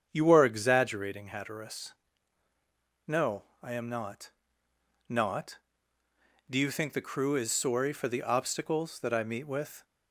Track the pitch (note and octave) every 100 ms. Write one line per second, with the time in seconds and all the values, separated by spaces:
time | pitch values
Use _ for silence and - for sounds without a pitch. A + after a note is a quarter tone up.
0 | _ D#3 D#3+ E3 C3 G#2+ A2 B2+ A#2+ G#2
1 | G2+ G2+ G2+ G#2 G2 G#2+ A2 - - -
2 | _ _ _ _ _ _ _ _ _ _
3 | - D#3 C#3 G2+ _ _ C3 A#2+ A#2 A#2+
4 | G2+ G#2 - _ _ _ _ _ _ _
5 | _ A#2 G#2+ A#2 - - _ _ _ _
6 | _ _ _ _ - C3 C#3+ C3 D3+ B2
7 | - - C3+ D3 A2+ - C#3+ A#2+ C3+ D3
8 | B2+ B2 A2+ B2 - - - D#3 D#3+ -
9 | B2 A#2 A2 A#2 D3 C#3 D3 - _ _
10 | _